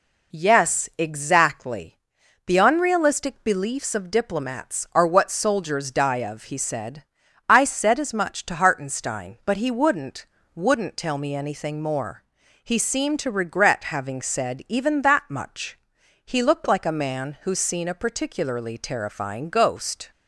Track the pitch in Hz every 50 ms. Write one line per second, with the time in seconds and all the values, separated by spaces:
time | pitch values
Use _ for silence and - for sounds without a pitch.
0 | _ _ _ _ _ _ - 156 165 196 226 220 170 - - - - - _ -
1 | 165 156 156 143 143 147 180 170 165 151 - _ - 127 117 101 82 - _ _
2 | _ _ _ _ _ _ _ _ _ - 180 180 196 240 302 339 359 359 359 349
3 | 320 294 285 - - 277 - _ _ 226 202 185 190 226 247 277 - - - 208
4 | 185 175 185 226 233 - 180 156 139 131 131 113 - _ - - - _ _ 165
5 | 175 165 165 190 - - - - - 214 202 202 170 151 151 139 139 135 127 151
6 | 139 135 127 123 117 104 110 110 - - 143 131 - - 127 117 104 113 139 151
7 | _ _ _ _ _ _ _ _ _ - 214 247 277 - - - - 208 240 277
8 | 302 - - 214 190 - - - - - 180 156 185 185 - - 143 139 - -
9 | - 127 110 104 90 90 104 _ _ - 202 196 226 254 240 226 285 320 226 160
10 | 135 127 _ - - _ _ _ _ _ _ 165 170 240 - 226 208 - _ -
11 | - 165 147 143 147 143 143 139 139 147 143 - - 151 151 151 156 156 151 143
12 | 117 101 - - _ _ _ _ _ _ _ _ _ - 233 220 - - - 269
13 | 277 294 302 285 - 262 202 196 180 165 - 175 202 185 - - - - 165 143
14 | 131 135 131 131 - - - - 127 123 127 131 - _ 220 254 247 302 302 294
15 | 254 277 285 - - _ 143 131 95 - _ - - - - _ _ _ _ _
16 | _ _ _ _ _ - - 254 240 269 330 330 - - 208 185 - 170 156 151
17 | 143 135 131 131 131 143 147 _ - 190 190 - - - 180 175 170 175 180 _
18 | - 233 _ - 311 294 - - 160 135 123 120 117 117 113 113 - - 143 120
19 | 104 104 - - 101 101 101 113 147 165 - 226 226 147 87 123 - - - _
20 | - - _ _ _